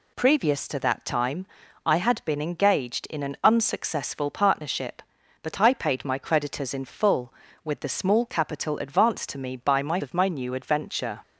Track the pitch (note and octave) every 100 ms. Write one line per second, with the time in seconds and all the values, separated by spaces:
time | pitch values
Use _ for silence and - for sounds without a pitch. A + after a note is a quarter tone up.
0 | _ - C4 D4 D#3 C#3+ - C3+ B2+ -
1 | - A#2+ B2 D#3+ F#3+ - - _ - E3
2 | G3 B3 - D3 D#3 E3+ G3+ F3 B2 -
3 | - D3 C#3+ - A3 A#3 - - - D3+
4 | - - D3 - G3+ - D3 - C3 -
5 | _ _ _ _ D#3+ - G#3+ C4+ D#3 C3
6 | - C3 - D#3 C#3+ - C3+ C3+ C3 -
7 | G#3 D3 B2 _ - - D#3 C#3+ F3+ -
8 | F#3+ G#3+ A#3+ - D3+ D#3 - D3 C#3 E3
9 | A#3 - - C#3 C3 B2+ - C3+ C#3+ F3+
10 | D#3 F3 F#3+ D3 B2 B2+ - D3+ G3 -
11 | A#2+ G#2+ _